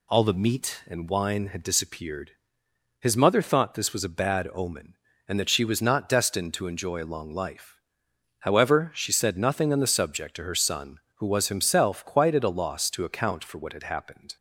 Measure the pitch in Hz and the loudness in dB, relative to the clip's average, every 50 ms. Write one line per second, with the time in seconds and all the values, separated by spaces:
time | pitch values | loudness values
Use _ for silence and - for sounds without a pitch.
0 | _ _ 104 117 110 107 92 90 101 117 123 131 - - - - - - 90 85 | _ _ 4 4 6 4 2 2 2 2 0 0 -4 -8 -10 -12 -12 -10 -8 -8
1 | 85 82 95 98 101 101 104 104 101 90 - 92 - 95 90 - - - - - | -4 -2 0 0 0 0 -2 -2 -4 -6 -8 -8 -4 -2 -2 -2 -2 -4 -12 -12
2 | 90 78 76 71 71 - _ _ _ _ _ _ _ _ _ _ _ _ _ _ | -10 -10 -8 -10 -12 -16 _ _ _ _ _ _ _ _ _ _ _ _ _ _
3 | - 123 104 117 139 175 220 226 170 - - 139 117 - - - 104 - - 104 | 0 0 4 6 6 6 6 4 2 4 2 2 2 0 -2 -6 -6 -4 -4 -6
4 | 95 92 82 - 95 98 98 95 90 - - 90 92 87 82 76 - - - _ | -6 -6 -4 -2 -2 0 0 -2 -2 -4 -6 -6 -6 -6 -6 -10 -14 -18 -20 _
5 | _ _ _ _ _ - 98 101 95 - - - 120 110 110 - 113 117 131 143 | _ _ _ _ _ -4 -2 -2 0 0 0 0 2 0 0 0 2 2 2 2
6 | - - 131 123 117 - - 101 87 85 - - 95 90 87 82 98 90 85 85 | 2 2 2 4 4 2 -2 -4 -4 -6 -6 -6 -6 -6 -6 -6 -6 -6 -6 -6
7 | 80 80 82 78 78 78 76 92 92 82 67 - - - _ _ _ _ _ _ | -6 -6 -8 -10 -10 -8 -6 -6 -6 -6 -8 -14 -20 -20 _ _ _ _ _ _
8 | _ _ _ _ _ _ _ _ - 98 101 107 123 117 147 151 160 160 - - | _ _ _ _ _ _ _ _ -2 4 6 6 6 6 4 2 2 -2 -8 -8
9 | - - - - - 110 87 90 107 131 139 - 160 151 143 139 135 - - - | -4 -2 0 0 0 0 0 2 0 0 2 2 0 2 2 2 2 2 2 0
10 | 92 78 73 - 80 73 _ - 80 90 85 - - - 85 76 69 69 73 - | 0 -2 -4 -10 -10 -10 _ -10 -8 -6 -2 -2 -2 -2 -2 -6 -8 -14 -18 -20
11 | _ _ _ _ 110 101 101 104 - - 101 98 - - - 180 117 104 92 - | _ _ _ _ -2 0 0 0 0 0 -2 -2 0 2 4 4 4 4 2 -4
12 | - - - 143 151 165 151 143 117 101 87 90 85 78 73 76 - - - - | -14 2 4 4 4 4 4 2 0 0 0 0 -4 -4 -4 -4 -4 -4 -2 -4
13 | 90 80 - - 117 107 90 80 - - - 80 76 78 - 78 - - 85 73 | -6 -6 -4 -2 -2 -2 -2 -4 -10 -14 -14 -12 -12 -12 -12 -12 -8 -6 -8 -8
14 | - - - - - - - _ | -8 -12 -20 -20 -20 -20 -20 _